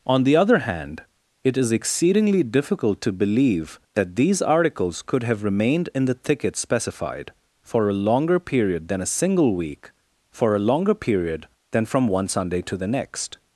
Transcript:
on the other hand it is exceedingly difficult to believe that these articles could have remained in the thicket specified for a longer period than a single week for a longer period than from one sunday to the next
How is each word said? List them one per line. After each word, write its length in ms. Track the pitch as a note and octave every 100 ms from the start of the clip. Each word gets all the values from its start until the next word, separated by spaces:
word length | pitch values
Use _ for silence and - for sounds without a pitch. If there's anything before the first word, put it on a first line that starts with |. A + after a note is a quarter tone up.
on 180 | - C3
the 120 | C3
other 240 | D#3 G3+ A3
hand 440 | A#2 E2+ C#2+ - - _ _ _
it 140 | C3 C3
is 140 | A#2+
exceedingly 720 | A2+ - - E3+ G3+ G#3 G3
difficult 580 | B2 C3 - G3 A2+ F#2+
to 100 | -
believe 680 | F#2 G2+ A2 C#3 F2+ D#2 - _
that 200 | - F2+
these 260 | F2+ D#3 G3
articles 640 | - D#3+ E3 - F2+ E2+
could 180 | - C3+
have 200 | A#2 G#2+
remained 460 | G#2 G2+ A2+ D#3+ E3+
in 120 | C3+
the 100 | C3
thicket 400 | B2 - D3 G2
specified 760 | - - A#2+ - - D#2 B1+ - _ _ _
for 260 | - A#2 G#2
a 60 |
longer 460 | G2+ G2+ B2 D#3+ F3+
period 480 | - C3 G2+ E2+ E2
than 140 | G2
a 120 | F#2
single 420 | - F3+ F#3+ C#3
week 360 | F2+ D#2+ C#2 - _ _ _ _
for 240 | - A#2
a 40 | G#2
longer 360 | G#2 C#3+ G3
period 520 | - - G2 E2+ D#2+ - _ _
than 140 | A#2
from 220 | A2+ C3+ B2
one 200 | F#2 G2
sunday 340 | - F2+ F2+
to 140 | - F#2+
the 100 | F#2+
next 500 | C3 - - - - _